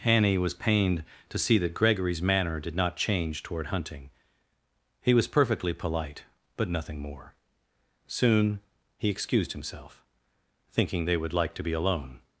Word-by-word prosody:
Annie 110 -4 +5
was 90 -1 0
pained 95 -3 +2 0.3
to - - -5
see 115 - +5
that 85 -2 -2
Gregory's 95 -6 +2
manner 90 -4 +2
did 80 +2 -7
not 90 -1 0
change 85 -6 -1
toward 80 -3 -5
Hunting. 70 -2 -6 0.9
He 125 - +4
was 120 -2 +5
perfectly 110 - +2
polite, 80 -4 -5 0.3
but - - -1
nothing 80 -3 -4
more; 70 -2 -11 0.7
soon 105 -4 +3 0.4
he 105 - 0
excused 100 - 0
himself, - - -10 0.7
thinking 85 -2 0
they 90 0 +2
would 80 0 -5
like 85 -2 0
to - - -6
be 85 - -2
alone. 80 -7 -2
90 Hz, 150 wpm, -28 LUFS, 80-100 Hz, 0.9 s, Annie